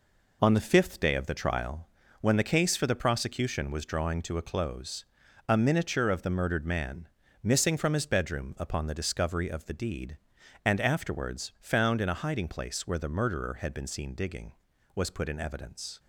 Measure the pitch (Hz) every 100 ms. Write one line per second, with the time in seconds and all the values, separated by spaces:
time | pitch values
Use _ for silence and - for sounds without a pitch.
0 | _ _ _ _ 110 107 - 180 185 -
1 | 78 67 67 73 - 62 60 76 - _
2 | _ _ 110 107 107 160 175 - 139 120
3 | 127 117 - - 123 - 71 76 - 82
4 | 82 82 - 82 - 95 78 62 - -
5 | - _ _ - - 110 120 165 170 -
6 | 117 92 92 90 90 85 78 87 65 76
7 | 80 _ _ _ 101 131 175 160 156 151
8 | - 98 82 73 67 - 85 82 78 78
9 | - - 87 101 90 80 - - 113 73
10 | 64 76 _ _ - - 107 101 113 160
11 | - 73 64 64 - _ - 120 113 117
12 | 95 87 151 151 82 - 62 - - 85
13 | 78 82 120 78 62 65 80 69 67 -
14 | 69 64 95 69 57 - _ _ _ -
15 | 90 - 78 76 78 - 67 - - -